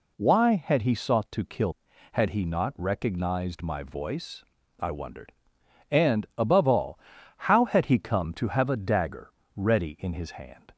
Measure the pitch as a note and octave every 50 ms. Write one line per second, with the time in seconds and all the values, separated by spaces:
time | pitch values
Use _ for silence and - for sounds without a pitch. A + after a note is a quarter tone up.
0 | _ _ _ - G#2 B2 F3 A3 A#3 A#3+ A3 F3 - - D3+ B2+ G#2 B2+ A#2 -
1 | - - B2 A2 G#2 _ - - F#2 _ - - A2+ F2 - _ _ _ _ -
2 | - - - - A2+ F#2 E2 G#2 F#2 E2 E2 E2+ F#2 C3 - - F2 F#2+ G2+ -
3 | - A#2+ F#2 F2 F2+ F2+ F2+ F2+ F2+ F2+ E2 - E2+ E2 D2+ C#2+ C#2+ C#2 - C#2
4 | D2 F2 C3 E3+ - - - - _ _ _ _ _ _ _ - - E2+ D2+ C#2+
5 | C#2 B1+ - B1+ - - _ _ _ _ _ _ _ _ _ _ _ _ D3 D3+
6 | E3+ D3 A2+ G#2+ G#2 _ _ - A#2 A2 E3+ G3 D#3+ C3+ B2 G2 C2 C2+ D2+ _
7 | _ - - - - - _ _ - - G3 A#3 A#3+ A3 - F#3+ C#3+ - C3 G#2
8 | - - A#2 G2 E2+ E2 E2+ - B2 G#2 - C3 C3 C3 C3+ A2 G2 F#2 A2 F#2+
9 | E2+ D2 C2 A#1+ A1+ - _ _ _ _ _ G#2 G2 A2 A2+ G#2 F2 D#2 D2+ _
10 | - F2+ E2+ D#2+ E2+ D#2 - - D2 B1 B1 - _ - _